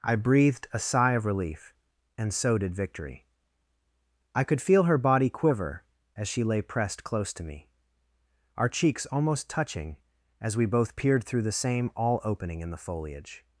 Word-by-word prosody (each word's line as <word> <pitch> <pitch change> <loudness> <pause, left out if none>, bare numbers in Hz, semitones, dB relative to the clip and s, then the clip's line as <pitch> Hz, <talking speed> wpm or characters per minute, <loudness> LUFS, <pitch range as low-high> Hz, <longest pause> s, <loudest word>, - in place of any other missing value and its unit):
I 115 - +2
breathed 130 +3 +4
a 115 - -2
sigh 125 +2 +4
of 115 -3 0
relief, 90 -6 -5 0.4
and 110 -2 -3
so 115 +2 +2
did 95 -4 -3
Victory. 70 -9 -8 1.1
I 125 - +2
could 150 +1 +1
feel 190 +8 +6
her 170 -3 +5
body 130 0 +4
quiver 140 - -1 0.3
as 105 - -5
she 120 +5 -1
lay 110 -2 0
pressed 110 -3 -4
close 105 -4 -3
to 90 - -12
me, 75 -4 -14 0.9
our 125 +2 +2
cheeks 160 +4 +1
almost 150 +1 -1
touching 80 - -5 0.4
as 110 0 -4
we 120 - +4
both 115 0 +1
peered 135 -3 +2
through 120 +2 -2
the 110 - -1
same 120 +1 -1
all 115 +1 +1
opening 90 -6 -5
in 85 +1 -8
the 85 - -11
foliage. 75 -7 -10
115 Hz, 170 wpm, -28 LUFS, 95-130 Hz, 1.1 s, feel